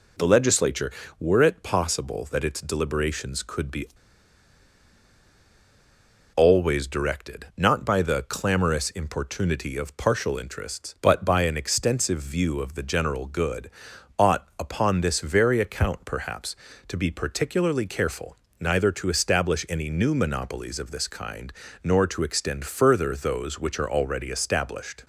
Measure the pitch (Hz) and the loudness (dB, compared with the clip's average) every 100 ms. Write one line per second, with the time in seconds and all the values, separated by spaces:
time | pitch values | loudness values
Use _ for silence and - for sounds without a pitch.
0 | _ - 87 113 127 - 73 67 67 - | _ -2 6 6 6 2 2 0 -8 -8
1 | - - 80 104 156 - - 95 85 - | -18 -6 2 4 4 2 -2 0 0 -4
2 | 67 52 - 73 78 - 76 78 78 76 | -4 -8 -4 -2 -2 -6 -6 -2 -2 0
3 | 76 - 67 67 - - 71 73 - _ | -2 -4 -8 -8 -8 -8 -6 -8 -10 _
4 | _ _ _ _ _ _ _ _ _ _ | _ _ _ _ _ _ _ _ _ _
5 | _ _ _ _ _ _ _ _ _ _ | _ _ _ _ _ _ _ _ _ _
6 | _ _ _ - 85 92 85 73 67 73 | _ _ _ 6 8 8 4 0 -2 -2
7 | 71 69 - - - - 85 - - 98 | -2 -4 -10 -16 -16 2 4 4 2 2
8 | 82 71 - - 101 92 87 76 - - | 2 0 -2 -4 0 2 2 0 -2 -6
9 | 76 80 69 - 92 78 69 67 69 - | -6 -6 -6 -2 -2 -2 -4 -8 -8 -2
10 | 113 113 - 65 64 - 50 - - - | 0 0 -2 -4 -8 -12 -10 -10 -12 0
11 | - - 95 90 87 78 71 - 120 123 | 2 4 4 4 2 0 -2 0 0 0
12 | - 82 69 80 87 71 67 71 67 87 | -2 -4 -4 0 0 0 -4 -8 -4 -2
13 | 80 65 69 73 80 60 - - - - | 0 -2 -6 -2 -2 -4 -10 -20 -20 -20
14 | - - 101 87 - - - - 107 92 | -10 4 4 4 -2 -10 -10 0 2 4
15 | 85 - 76 98 117 123 104 - 101 - | 2 0 0 2 4 2 -2 0 -2 -2
16 | - - - 52 - - - - - 90 | -6 -8 -6 -10 -12 -14 -20 -20 -10 -4
17 | 90 - - - 151 180 175 139 98 - | -4 -2 -8 -4 -2 0 0 0 -4 -2
18 | 90 - - - _ _ 82 92 101 90 | -2 -2 -14 -16 _ _ 0 4 2 2
19 | 92 80 - 90 87 80 - 82 76 80 | -2 -2 2 2 2 -2 -2 -4 -2 0
20 | 123 147 82 67 65 62 62 - 58 - | 2 2 0 -2 -6 -8 -8 -10 -8 -8
21 | - - 57 53 65 - - - 85 92 | -8 -8 -10 -10 -14 -16 -20 -8 2 4
22 | 95 - 78 - - 69 69 - 131 117 | 4 0 -2 -2 -4 -6 -8 4 6 6
23 | 71 65 76 64 67 - 80 - 76 73 | 2 -2 -2 -2 -6 -4 -4 -4 -2 0
24 | 67 67 62 64 - 82 67 - - - | 0 -4 -6 -6 -2 -2 -2 -8 -12 -16